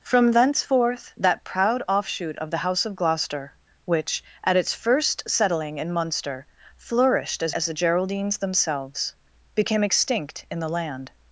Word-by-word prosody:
From 245 -1 +5
thenceforth 245 0 +3
that 185 -2 +2
proud 215 +7 +1
offshoot 190 -5 -1
of 155 - -6
the 165 +1 -3
house 185 +3 +1
of 205 - -8
Gloucester, 160 -5 -1 0.3
which, 165 -3 -1 0.2
at 185 0 +3
its 180 - +2
first 260 +7 +2
settling 160 -8 +1
in 160 +4 -4
Munster, 155 -5 -3 0.3
flourished 250 -6 +1
as 165 -3 -1
as 170 - 0
the 160 - -5
Geraldines 190 +5 0
themselves, 155 -8 -1 0.4
became 215 0 +2
extinct 205 - +1
in - - -5
the 160 -1 -3
land. 155 -6 -5
180 Hz, 150 wpm, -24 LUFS, 160-215 Hz, 0.4 s, From